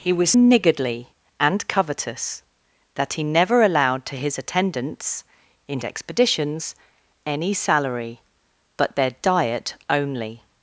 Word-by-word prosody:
He 180 0 +1
was 175 -1 +3
niggardly 160 - +4 0.3
and 180 +8 +2
covetous, 160 -7 -3 0.5
that 140 0 -2
he 155 - -4
never 180 +10 +4
allowed 135 -9 +3
to 140 - -7
his 140 +2 -3
attendants, 175 -7 -3 0.4
in 140 -2 -5
expeditions, 160 - -1 0.5
any 160 +7 -2
salary, 120 -8 -1 0.6
but - - 0
their 130 -3 0
diet 170 - 0 0.2
only. 125 -6 -2
150 Hz, 115 wpm, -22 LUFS, 130-180 Hz, 0.6 s, niggardly